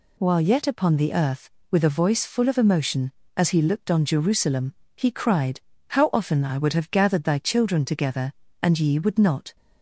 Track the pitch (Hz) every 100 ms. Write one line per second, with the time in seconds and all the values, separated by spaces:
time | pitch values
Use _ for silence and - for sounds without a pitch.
0 | _ _ 180 175 165 262 285 - 185 151
1 | 147 180 143 135 - - _ 175 151 143
2 | 175 226 - - 247 262 214 175 135 135
3 | 131 _ - - 180 170 156 196 - 165
4 | 147 156 165 214 165 131 131 - - _
5 | 254 - 247 180 131 127 _ - _ 269
6 | 302 - - 147 139 135 151 165 160 196
7 | 196 185 156 143 - 240 220 170 131 151
8 | 139 131 131 - - _ - 160 151 147
9 | 202 202 202 135 - _ _ _